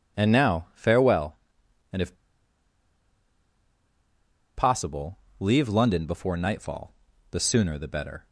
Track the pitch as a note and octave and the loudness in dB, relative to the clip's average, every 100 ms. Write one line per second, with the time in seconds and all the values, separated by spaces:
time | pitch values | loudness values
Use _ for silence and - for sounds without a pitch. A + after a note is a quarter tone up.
0 | _ - G#2+ A#2+ C#3 E2 - _ - A#2 | _ 0 4 4 4 0 -6 _ 2 4
1 | C3 F2+ D2+ - _ _ _ _ _ F#2+ | 4 2 -2 -12 _ _ _ _ _ -6
2 | F2+ _ _ _ _ _ _ _ _ _ | -6 _ _ _ _ _ _ _ _ _
3 | _ _ _ _ _ _ _ _ _ _ | _ _ _ _ _ _ _ _ _ _
4 | _ _ _ _ _ - C3 B2+ D#2+ C#2+ | _ _ _ _ _ -2 0 0 -4 -8
5 | D2 - _ _ G2 C3 B2 G2+ A#2+ E2+ | -10 -14 _ _ 0 0 2 2 2 0
6 | D#2+ F2 F#2 F2 F2+ G#2+ - - - _ | -2 -6 -4 -2 -4 -4 -8 -10 -14 _
7 | _ _ _ F2+ - A#2+ F2+ D2+ D2 D2 | _ _ _ -6 0 0 0 -4 -8 -8
8 | C#2+ D2 _ | -8 -14 _